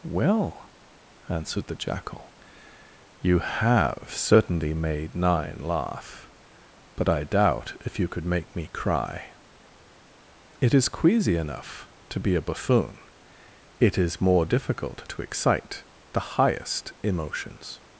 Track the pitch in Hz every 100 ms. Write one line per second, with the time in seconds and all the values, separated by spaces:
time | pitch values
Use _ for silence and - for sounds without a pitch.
0 | - 85 143 220 120 - - - - -
1 | - - - 82 78 101 - 78 - -
2 | - - - - - - - - - -
3 | - - 90 90 - - 113 120 69 -
4 | - - - 95 - 85 78 80 80 76
5 | 80 87 90 85 82 - 76 82 60 -
6 | - - - - - - - - - -
7 | 87 78 73 101 101 58 - - - -
8 | 87 - 82 87 80 - 80 - 101 78
9 | 50 50 - - - - - - - -
10 | - - - - - - 120 135 - -
11 | 165 233 139 85 78 58 - - - -
12 | - - 104 90 - 82 - 123 64 -
13 | - - - - - - - - 110 98
14 | 87 - 95 92 82 131 - - 64 -
15 | - - - - 135 92 - - - -
16 | - 101 - - 131 - - - - -
17 | 104 87 76 - - - - - -